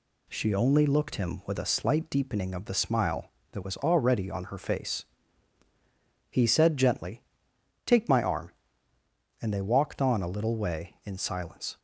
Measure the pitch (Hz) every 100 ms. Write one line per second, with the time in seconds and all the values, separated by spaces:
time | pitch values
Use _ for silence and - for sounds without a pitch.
0 | _ _ _ - 110 101 123 147 147 143
1 | 147 - 87 85 - 98 - - 110 151
2 | - - 135 107 92 92 107 95 - 113
3 | 95 78 - _ _ 104 92 - 147 170
4 | 120 117 95 90 92 98 - 127 - -
5 | - _ _ _ _ _ _ _ _ _
6 | _ _ _ - 117 - 165 143 131 -
7 | 92 117 _ _ _ _ _ _ - 240
8 | - 127 101 78 85 _ _ _ _ _
9 | _ _ _ _ 110 101 98 123 147 -
10 | 135 113 87 98 110 113 98 80 87 _
11 | - 95 - 90 85 - - -